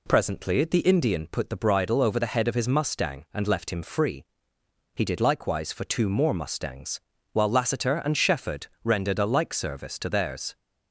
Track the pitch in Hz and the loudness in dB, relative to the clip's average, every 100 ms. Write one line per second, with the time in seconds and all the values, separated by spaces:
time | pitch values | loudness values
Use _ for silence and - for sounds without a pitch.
0 | - 123 - 101 - 92 160 180 175 185 | 2 2 2 -6 0 0 2 2 4 4
1 | 131 82 80 - - 98 110 98 92 123 | 2 0 -2 -6 -4 0 2 2 2 2
2 | 120 110 110 117 113 117 117 143 143 - | 2 2 0 0 0 0 0 0 -2 -4
3 | 76 67 - 104 101 92 - 87 - - | -4 -4 -8 -4 0 0 0 -6 -4 -2
4 | 147 69 - _ _ _ _ _ _ - | -2 -2 -14 _ _ _ _ _ _ -2
5 | 98 87 117 151 - 78 80 - - - | 0 2 2 2 -2 -4 -4 -8 -4 0
6 | 104 104 151 95 73 - 73 65 71 - | 2 2 0 0 -4 -6 -8 -8 -10 -12
7 | _ _ _ 110 107 123 123 151 127 139 | _ _ _ 0 4 2 0 -2 -2 0
8 | 143 151 - 156 - 71 - _ 113 104 | 0 0 2 0 -2 -8 -10 _ 0 2
9 | 98 98 104 135 170 - 82 69 71 - | 2 0 2 2 0 -4 -4 -6 -10 -6
10 | 90 101 82 65 - - _ _ _ | -2 0 0 -4 -10 -12 _ _ _